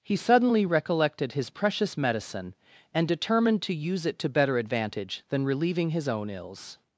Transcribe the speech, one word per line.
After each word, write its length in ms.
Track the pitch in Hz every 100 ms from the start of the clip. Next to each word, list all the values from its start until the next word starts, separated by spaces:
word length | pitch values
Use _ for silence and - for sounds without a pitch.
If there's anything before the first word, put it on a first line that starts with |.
He 120 | -
suddenly 500 | 202 - 240 247 220
recollected 680 | 190 160 - 165 151 - 139
his 180 | 143 123
precious 480 | - 208 - 208 -
medicine, 580 | 131 110 - 101 92 - _ - _
and 140 | 160 165
determined 540 | 165 - 226 226 220
to 120 | -
use 300 | 160 156 190
it 120 | 160 -
to 100 | 151
better 280 | 135 139 123
advantage 680 | 110 120 107 107 95 - _
than 160 | 139
relieving 460 | 135 135 170 175 165
his 180 | 165 139
own 200 | 110 104
ills. 500 | 95 87 101 - - _